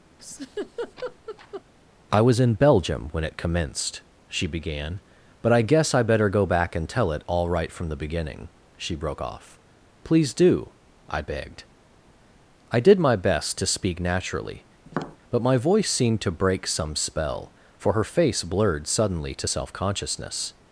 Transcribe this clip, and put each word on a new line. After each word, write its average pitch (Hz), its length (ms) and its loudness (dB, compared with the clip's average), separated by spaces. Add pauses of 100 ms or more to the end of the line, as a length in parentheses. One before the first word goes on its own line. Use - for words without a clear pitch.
(2000)
'I 104 100 4
was 120 180 4
in 120 140 4
Belgium 85 580 2
when 80 120 -2
it - 120 -8
commenced,' - 640 -4 (240)
she - 220 -4
began. 78 520 -6 (420)
'But 117 100 4
I 120 100 6
guess 151 320 4
I 123 80 4
better 107 260 4
go 101 160 4
back 85 300 2
and 82 160 -4
tell 104 220 0
it 76 160 -6
all 87 240 0
right 82 200 -2
from 85 180 -8
the 73 140 -6
beginning,' 76 460 -6 (280)
she - 180 -8
broke 71 260 -6
off. - 400 -10 (440)
'Please 160 300 2
do,' 127 380 4 (380)
I 78 100 -4
begged. - 460 -10 (1040)
I 120 80 2
did 190 180 8
my 135 200 4
best 87 400 0
to 98 80 -2
speak 87 340 -2
naturally, 87 640 -4 (640)
but 120 120 0
my 131 140 4
voice 175 340 2
seemed 113 320 2
to 95 100 -2
break 92 340 0
some 76 300 -4
spell, - 580 -6 (240)
for 104 140 2
her 104 120 2
face 156 380 2
blurred 87 460 0
suddenly 85 480 -2
to - 120 -6
self 67 260 -4
consciousness. - 840 -6 (180)